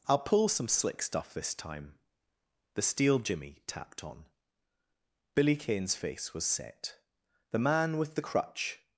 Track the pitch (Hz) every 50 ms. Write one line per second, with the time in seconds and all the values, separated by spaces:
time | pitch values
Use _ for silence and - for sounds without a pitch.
0 | _ - 139 139 - - 214 208 220 202 - - 127 110 - - - 107 - -
1 | - - - 85 - - - 82 76 - - - - 80 76 76 71 73 73 _
2 | _ _ _ _ _ _ _ _ _ _ _ _ _ _ _ - - - - -
3 | 139 139 139 127 110 - 98 78 71 71 71 - _ - - - 65 - - -
4 | - 78 62 69 80 _ _ _ _ _ _ _ _ _ _ _ _ _ _ _
5 | _ _ _ _ _ _ _ 143 143 147 147 147 - - 107 98 95 92 - -
6 | - 80 67 - - - - 85 85 - - - 64 57 - _ - - - _
7 | _ _ _ _ _ _ _ _ _ _ - 113 120 139 156 160 160 160 160 156
8 | 160 151 - - 151 - - 98 - - - - - - - - _ _ _